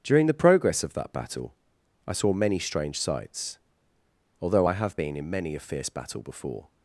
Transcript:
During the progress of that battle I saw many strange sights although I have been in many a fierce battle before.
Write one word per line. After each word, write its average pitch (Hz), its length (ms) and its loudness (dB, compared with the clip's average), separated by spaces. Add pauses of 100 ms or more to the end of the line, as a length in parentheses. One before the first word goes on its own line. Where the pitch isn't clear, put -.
During 151 220 6
the 156 80 4
progress 170 500 4
of 78 100 -8
that - 200 -6
battle 62 420 -6 (520)
I - 60 -4
saw 104 200 2
many 101 260 2
strange 76 400 -4
sights - 600 -6 (800)
although 90 260 4
I 87 100 4
have 104 220 -4
been 73 200 -4
in 73 140 -8
many 85 260 -4
a 73 40 -8
fierce - 300 -8
battle - 320 -10
before. 60 460 -10 (160)